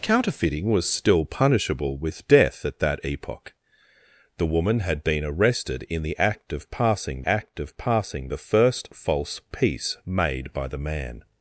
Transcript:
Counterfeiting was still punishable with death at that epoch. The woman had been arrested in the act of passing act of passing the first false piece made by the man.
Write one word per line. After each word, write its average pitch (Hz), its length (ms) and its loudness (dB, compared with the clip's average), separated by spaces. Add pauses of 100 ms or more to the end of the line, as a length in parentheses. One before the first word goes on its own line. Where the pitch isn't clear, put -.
Counterfeiting 107 680 0
was 101 200 2
still 87 360 4
punishable 73 720 0
with 78 300 -6
death 135 380 6
at - 140 -4
that 73 240 0
epoch. - 500 -8 (840)
The 87 80 0
woman 82 340 2
had 87 240 -2
been 76 200 0
arrested 76 600 0
in 80 180 -4
the 78 160 -4
act 104 340 -2
of 73 200 -8
passing 98 540 -2
act 101 340 -2
of 73 200 -10
passing 90 500 -2
the 69 100 -6
first - 560 2
false - 480 -4 (120)
piece - 520 -2
made 73 480 -2
by 67 140 -4
the 65 100 -6
man. 71 460 -6 (180)